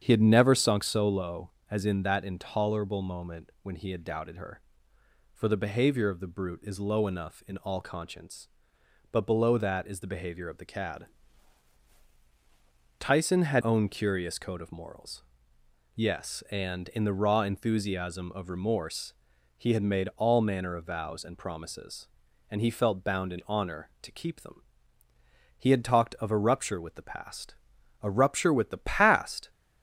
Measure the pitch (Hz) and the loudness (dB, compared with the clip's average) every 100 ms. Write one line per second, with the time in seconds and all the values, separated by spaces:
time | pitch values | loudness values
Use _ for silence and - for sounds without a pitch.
0 | - 113 110 113 123 131 - 104 - 110 | 6 8 10 8 8 6 4 2 0 0
1 | 104 98 87 87 85 _ _ 104 104 98 | 2 0 -4 -8 -12 _ _ -2 2 2
2 | 95 98 95 90 - 107 104 107 101 101 | 2 0 -2 -10 -4 0 0 0 -2 -4
3 | 95 90 87 85 - _ 98 85 95 90 | -4 -6 -8 -12 -16 _ -10 -8 -8 -8
4 | 80 78 80 85 87 - _ _ _ _ | -6 -8 -8 -12 -14 -16 _ _ _ _
5 | _ _ _ _ 110 104 104 113 139 131 | _ _ _ _ 0 0 0 2 2 2
6 | 104 87 90 85 90 85 107 95 101 107 | 0 -2 -8 -6 -6 -6 -10 -6 -2 0
7 | 104 90 80 - - 95 98 95 - 90 | 0 -2 -8 -14 -12 -10 -6 -6 -6 -10
8 | 85 - 82 - - _ _ _ _ _ | -10 -14 -16 -20 -20 _ _ _ _ _
9 | _ 117 98 110 117 120 101 92 92 95 | _ -2 2 4 4 4 2 -2 -4 -10
10 | 98 90 90 85 87 76 87 104 90 71 | -8 -6 -6 -8 -10 -10 -12 -8 -8 -8
11 | - _ _ _ _ _ _ _ _ _ | -14 _ _ _ _ _ _ _ _ _
12 | _ _ _ _ _ _ _ _ _ _ | _ _ _ _ _ _ _ _ _ _
13 | - 143 - 185 160 131 113 113 104 - | 2 2 4 2 4 2 4 2 2 0
14 | 104 95 87 - - 90 82 85 80 82 | -2 -2 -4 -6 -8 -10 -10 -12 -14 -16
15 | - - _ _ _ _ _ _ _ - | -18 -18 _ _ _ _ _ _ _ -2
16 | 110 80 - - - 101 92 90 90 113 | -2 -2 -8 -12 -8 -6 -4 -6 -6 -2
17 | 104 98 104 110 101 98 117 110 101 90 | 0 2 2 4 2 -2 0 0 0 -4
18 | 90 87 90 95 87 90 101 110 80 - | -4 -6 -10 -10 -8 -4 0 -2 -2 -8
19 | - _ _ _ _ _ 120 110 101 98 | -12 _ _ _ _ _ 0 2 2 2
20 | 95 - 113 120 110 95 92 87 80 85 | 0 0 4 4 4 -2 -4 -6 -6 -8
21 | 78 - 82 87 95 80 80 - - - | -8 -10 -12 -10 -8 -8 -10 -14 -14 -16
22 | - _ _ _ _ 104 117 - 120 95 | -18 _ _ _ _ -2 -2 2 0 0
23 | 104 95 92 90 - 107 92 78 - _ | -2 -2 -4 -8 -4 -2 -2 -6 -14 _
24 | - - 170 - - - _ _ _ _ | -20 -10 -10 -10 -18 -20 _ _ _ _
25 | _ _ _ _ _ _ 127 131 117 120 | _ _ _ _ _ _ 2 2 6 4
26 | 117 - 104 107 107 131 - 95 82 - | 4 -4 -2 2 4 2 -2 -6 -8 -14
27 | - - - - - - _ - _ _ | -14 -14 -12 -14 -16 -20 _ -20 _ _
28 | 104 98 139 - 175 139 104 - - - | -2 4 4 4 2 2 0 -4 -4 6
29 | 214 160 - - - _ _ _ | 6 6 0 -12 -14 _ _ _